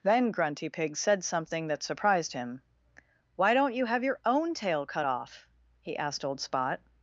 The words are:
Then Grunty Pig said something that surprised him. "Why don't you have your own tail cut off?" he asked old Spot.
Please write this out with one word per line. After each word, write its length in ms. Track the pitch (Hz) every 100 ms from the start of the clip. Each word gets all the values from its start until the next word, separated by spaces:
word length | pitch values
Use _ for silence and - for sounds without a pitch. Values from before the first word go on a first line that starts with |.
Then 280 | 190 233 240
Grunty 380 | 180 156 147 160
Pig 280 | - 160 151
said 260 | - 202
something 440 | - 170 160 165 160
that 160 | 143
surprised 500 | - 147 208 185 156
him. 280 | 131 123 127 _ _ _ - _ _ _
"Why 180 | - 196
don't 220 | 247 277
you 100 | 240
have 180 | 240 247
your 160 | 269 254
own 280 | 220 269 330
tail 320 | 330 202 151
cut 200 | 139 170
off?" 440 | 143 123 127 - _ _ _ _
he 160 | - -
asked 260 | 147 135
old 160 | 143 135
Spot. 380 | - 135 127 165 _ _